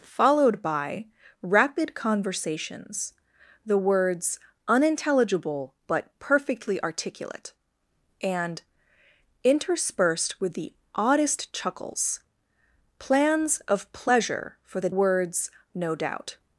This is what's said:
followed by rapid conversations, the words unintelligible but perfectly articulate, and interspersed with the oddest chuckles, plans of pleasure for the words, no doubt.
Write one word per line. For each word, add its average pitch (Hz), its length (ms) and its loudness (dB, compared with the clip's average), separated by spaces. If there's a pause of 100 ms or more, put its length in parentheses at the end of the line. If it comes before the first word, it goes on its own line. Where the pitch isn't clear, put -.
followed 269 580 4
by 151 440 -4 (360)
rapid 269 520 2
conversations, - 1200 -4 (520)
the 208 120 2
words 185 600 2 (280)
unintelligible 226 1040 2 (140)
but 160 200 -2 (120)
perfectly 269 640 0
articulate, - 720 -8 (680)
and 175 400 -4 (840)
interspersed 247 960 0
with 185 140 -4
the 165 200 -8 (220)
oddest 277 580 0
chuckles, - 680 -6 (760)
plans 302 680 2
of 202 240 -2
pleasure - 720 0
for - 180 -8
the 180 100 -2
words, 185 600 0 (220)
no 165 220 -2
doubt. - 420 -8 (200)